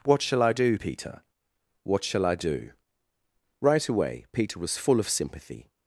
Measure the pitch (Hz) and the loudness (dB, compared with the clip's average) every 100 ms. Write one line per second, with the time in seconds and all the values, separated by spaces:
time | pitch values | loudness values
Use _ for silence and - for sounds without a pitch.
0 | 143 139 - 127 117 117 123 113 92 64 | 4 4 4 2 2 4 2 2 -2 -8
1 | - - _ _ _ _ _ _ - 98 | -12 -16 _ _ _ _ _ _ -2 -2
2 | - 104 90 87 87 67 57 _ _ _ | 0 0 0 0 -2 -4 -6 _ _ _
3 | _ _ _ _ _ _ 139 151 - 110 | _ _ _ _ _ _ 2 2 0 -2
4 | 71 60 - - 107 - 85 - - 120 | -2 -6 -6 -4 -4 -4 -6 -2 2 2
5 | 101 - 71 - - 58 - _ | 2 -4 -4 -8 -16 -18 -18 _